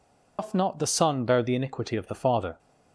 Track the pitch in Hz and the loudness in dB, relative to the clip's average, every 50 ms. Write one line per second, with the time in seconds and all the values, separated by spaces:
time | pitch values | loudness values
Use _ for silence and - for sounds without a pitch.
0 | _ _ _ _ _ _ _ - 208 - - 185 185 190 - 143 147 - - - | _ _ _ _ _ _ _ -10 -8 -2 0 0 0 0 -2 -4 -2 -2 2 2
1 | 170 156 143 131 120 113 127 123 117 120 123 123 135 139 - - 113 - 117 107 | 2 2 2 0 2 4 4 4 4 2 0 -2 -2 -4 -6 -8 -6 -4 -4 -4
2 | 98 - - - - - 120 110 92 87 82 _ _ _ _ _ _ _ | -4 -6 -10 0 2 2 2 2 0 -2 -8 _ _ _ _ _ _ _